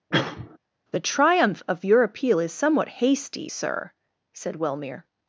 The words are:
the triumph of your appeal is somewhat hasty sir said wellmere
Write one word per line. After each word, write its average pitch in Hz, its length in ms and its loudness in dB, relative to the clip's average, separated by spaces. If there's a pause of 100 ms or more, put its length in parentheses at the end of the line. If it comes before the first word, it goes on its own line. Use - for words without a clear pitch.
(920)
the 165 80 -2
triumph 285 680 2
of 180 160 -4
your 220 200 6
appeal 214 360 0
is 170 120 -2
somewhat 285 360 2
hasty - 640 -2
sir - 460 -6 (400)
said - 240 -10
wellmere 147 500 -6 (220)